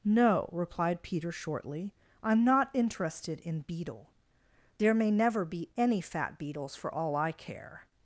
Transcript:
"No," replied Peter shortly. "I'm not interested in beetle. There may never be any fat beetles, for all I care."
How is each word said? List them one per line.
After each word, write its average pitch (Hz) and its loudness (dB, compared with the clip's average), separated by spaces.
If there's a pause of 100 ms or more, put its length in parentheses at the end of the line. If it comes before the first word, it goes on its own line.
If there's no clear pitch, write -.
"No," 208 4
replied 175 -2
Peter 170 -4
shortly. 156 -8 (300)
"I'm 220 4
not 262 4
interested 190 -2
in 160 -4
beetle. 151 -8 (680)
There 214 4
may 220 2
never 214 2
be 165 -8
any 240 2
fat - -6
beetles, 143 -8
for - -8
all 156 -2
I 156 0
care." - -14 (200)